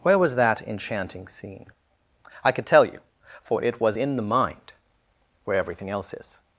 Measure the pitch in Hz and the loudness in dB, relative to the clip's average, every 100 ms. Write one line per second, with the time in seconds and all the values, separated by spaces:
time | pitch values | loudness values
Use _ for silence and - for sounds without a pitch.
0 | 175 196 170 123 117 110 - 104 - 107 | 4 4 4 4 2 2 -4 -10 -6 -6
1 | 92 90 95 - 101 95 - _ _ _ | -6 -10 -16 -16 -16 -16 -20 _ _ _
2 | _ _ - - - 127 - 156 113 - | _ _ -20 -2 0 0 4 6 6 -2
3 | _ _ - - - 113 120 117 110 107 | _ _ -20 -20 -4 0 0 0 0 0
4 | 139 131 104 123 98 - - _ _ _ | -2 -2 0 0 0 -4 -20 _ _ _
5 | _ _ _ _ - 95 90 85 98 101 | _ _ _ _ -2 -2 -2 -8 -6 -8
6 | 92 - - - _ | -8 -14 -16 -20 _